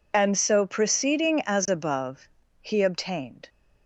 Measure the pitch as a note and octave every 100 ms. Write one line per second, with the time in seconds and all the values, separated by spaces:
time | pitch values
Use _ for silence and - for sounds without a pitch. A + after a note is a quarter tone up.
0 | _ G#3 G3+ G3 - G#3 G3 - G#3+ -
1 | C4+ D4+ D#4+ D#4 - G3+ G3 F3 D#3 C3+
2 | C3 C3 - _ _ _ - G#3+ F#3+ F3+
3 | - F3 B2+ - - _ _ _